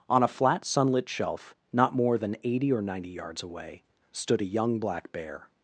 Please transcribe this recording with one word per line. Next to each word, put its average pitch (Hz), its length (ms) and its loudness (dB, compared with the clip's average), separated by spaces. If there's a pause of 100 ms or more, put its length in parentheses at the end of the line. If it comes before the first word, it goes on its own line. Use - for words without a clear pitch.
On 123 140 6
a 120 40 6
flat 135 380 2
sunlit 131 420 2
shelf - 480 -6 (160)
not 131 220 4
more 120 240 2
than 104 240 -2
eighty 123 300 0
or 113 100 0
ninety 92 280 -6
yards 85 320 -10
away 85 400 -12 (300)
stood 113 300 0
a 101 40 -2
young 110 340 0
black 95 320 -4
bear. 78 380 -10 (140)